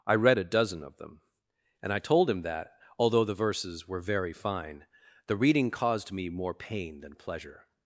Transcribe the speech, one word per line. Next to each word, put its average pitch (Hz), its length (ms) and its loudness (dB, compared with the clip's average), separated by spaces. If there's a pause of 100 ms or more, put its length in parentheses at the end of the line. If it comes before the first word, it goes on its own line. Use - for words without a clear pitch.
I 104 80 6
read 117 220 6
a 98 60 -2
dozen 92 400 0
of 69 140 -16
them, 78 240 -16 (600)
and 98 120 -2
I 101 60 0
told 165 300 4
him 95 120 -2
that, 82 320 -8 (240)
although 117 260 6
the 104 120 -2
verses 92 520 -4
were 92 140 -6
very 92 320 -2
fine, 78 520 -6 (420)
the 107 80 0
reading 135 340 4
caused 113 420 -2
me 92 180 -4
more 90 240 -4
pain 82 480 -10
than 73 140 -16
pleasure. 76 520 -12 (180)